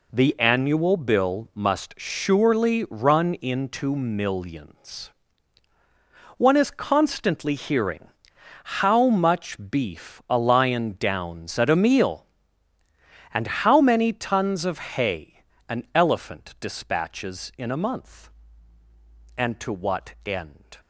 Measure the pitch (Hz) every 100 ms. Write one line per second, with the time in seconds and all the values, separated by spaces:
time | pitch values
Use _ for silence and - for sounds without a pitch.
0 | _ 113 131 - 117 123 139 156 175 190
1 | 120 104 92 95 110 104 101 92 - -
2 | - - - 196 226 220 233 226 220 107
3 | 131 156 175 175 127 127 135 - 139 143
4 | 123 104 101 95 90 80 73 _ - -
5 | - _ _ _ _ _ _ _ _ _
6 | _ _ - - 247 285 277 - - 285
7 | 302 - 196 160 147 143 - 139 98 78
8 | - _ _ _ - - - - 196 233
9 | 254 208 165 175 - - 101 143 113 82
10 | - - - 123 120 123 127 120 113 92
11 | 104 95 87 85 82 - 120 165 220 262
12 | 127 78 _ _ _ _ _ _ _ _
13 | _ - - - 110 - 208 285 269 226
14 | 226 220 - 190 196 196 180 160 - -
15 | 117 82 73 _ _ _ - 117 - 160
16 | 170 113 - 80 - - 104 - - 90
17 | 82 - 98 92 - - 120 139 208 -
18 | - - - - - - - _ _ _
19 | _ - - - 120 113 - 98 98 92
20 | - - - 95 80 71 _ -